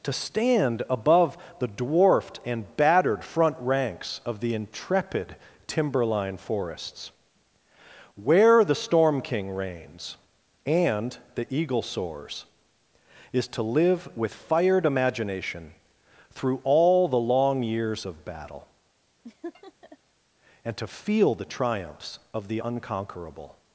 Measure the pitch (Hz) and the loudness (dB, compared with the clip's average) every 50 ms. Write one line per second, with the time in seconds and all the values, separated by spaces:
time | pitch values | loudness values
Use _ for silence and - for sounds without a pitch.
0 | - - 131 - - - - 208 226 254 254 214 147 123 117 107 123 - 127 117 | -4 -6 -6 -6 -8 -6 -4 -2 0 2 2 4 2 2 0 -2 -2 -2 -4 0
1 | 107 151 165 180 175 147 - - - - - - 127 113 101 - 123 131 156 170 | 4 4 6 6 4 2 -2 -12 -20 -20 -6 -6 -6 -6 -4 -6 -4 0 2 4
2 | 190 196 156 113 - - - - - 127 120 117 104 90 - - 147 151 170 185 | 6 6 6 4 2 -4 -16 -12 -8 -6 -6 -6 -8 -8 -2 2 4 4 4 4
3 | 165 131 107 - - - - 160 165 156 143 - 120 123 135 135 135 113 87 - | 4 2 -2 -2 -6 -6 0 2 2 2 2 -2 -2 0 0 0 0 -4 -6 -8
4 | - - - - _ 120 113 101 117 117 113 110 107 - - - - - 185 190 | -12 -12 -12 -8 _ -8 -6 -4 -2 -2 -2 -2 -6 -8 -10 -16 -4 0 0 0
5 | 180 - - 110 90 - - - - - - _ _ - - 160 151 147 131 131 | 0 -2 -6 -6 -6 -6 -14 -20 -20 -20 -20 _ _ -6 -2 -2 -2 0 0 0
6 | 120 113 110 104 98 95 95 92 - - 113 104 92 85 78 - - - - - | 0 2 0 0 -2 -4 -6 -10 -6 -4 -4 -4 -2 -6 -8 -10 -12 -14 -14 -16
7 | - - _ _ _ _ _ _ _ _ _ _ _ _ _ _ - - - - | -18 -18 _ _ _ _ _ _ _ _ _ _ _ _ _ _ -20 -20 -20 -20
8 | - - _ - 101 120 160 190 220 226 233 233 214 156 143 - - - 170 165 | -20 -20 _ -6 2 4 6 8 8 8 8 6 6 4 2 -2 0 2 4 6
9 | 160 156 147 135 - - 131 107 95 98 95 95 95 95 87 85 76 69 82 87 | 6 4 4 0 -2 -2 -4 -4 -4 -4 -4 -4 -4 -6 -8 -12 -14 -18 -18 -16
10 | - - - _ _ _ _ _ _ _ _ _ _ 135 156 175 180 139 110 104 | -16 -16 -16 _ _ _ _ _ _ _ _ _ _ 0 2 2 2 2 2 0
11 | 110 123 - - - _ _ - 117 - 135 147 165 135 135 117 104 - - 107 | -2 -6 -8 -10 -20 _ _ -8 -6 -4 -2 -4 -2 0 -2 -2 -2 -2 -6 -6
12 | 95 85 78 73 - - - - - _ _ _ _ _ _ _ _ _ _ _ | -6 -6 -8 -10 -12 -12 -14 -14 -16 _ _ _ _ _ _ _ _ _ _ _
13 | _ _ - - - - - 127 117 - - - 110 110 120 147 170 180 185 170 | _ _ -20 -20 -16 -2 -2 -2 -2 -2 -4 -4 -4 0 2 4 4 4 2 0
14 | - - - 120 113 104 - - - - 160 165 180 185 190 185 165 151 135 131 | -4 -12 -6 -4 -4 -4 -4 -12 -4 0 0 2 4 4 2 4 2 2 2 2
15 | 131 127 120 120 110 101 98 95 85 - - 87 82 78 80 _ _ _ _ _ | 2 0 0 -2 -4 -4 -4 -6 -6 -8 -10 -12 -14 -16 -20 _ _ _ _ _
16 | _ _ _ - - _ _ - - 131 131 131 - 135 143 160 170 180 185 185 | _ _ _ -20 -20 _ _ -4 -2 -2 -2 0 2 4 4 6 6 6 6 4
17 | 185 156 127 120 117 117 123 131 135 139 135 135 120 110 113 113 113 110 110 - | 4 4 2 0 2 2 2 2 4 2 2 0 -2 -2 -2 -2 -2 -2 -4 -4
18 | - 95 85 80 - - 82 78 76 73 73 71 - _ _ _ _ _ _ _ | -8 -10 -12 -10 -14 -14 -12 -12 -14 -14 -14 -16 -18 _ _ _ _ _ _ _
19 | _ _ _ _ _ 233 _ _ - 339 _ - - 349 _ _ - - 302 _ | _ _ _ _ _ -20 _ _ -14 -14 _ -14 -20 -20 _ _ -20 -20 -20 _
20 | _ _ _ _ _ _ _ _ _ _ _ _ _ 113 107 - 117 - - - | _ _ _ _ _ _ _ _ _ _ _ _ _ -10 -8 -8 -10 -10 -10 -8
21 | - - 208 220 202 147 113 - 98 - - - 131 120 113 101 87 78 76 - | -4 0 2 4 4 4 4 0 -6 -10 -4 -2 -2 0 0 -2 -4 -10 -14 -14
22 | - - - - _ _ - 110 101 98 110 110 113 117 120 120 - - 110 98 | -16 -16 -16 -16 _ _ -8 -8 -6 -4 -6 -4 -4 -4 -6 -6 -6 -6 -6 -6
23 | 104 - - 90 85 80 71 80 76 71 - _ _ _ | -6 -8 -10 -12 -12 -12 -12 -16 -18 -18 -20 _ _ _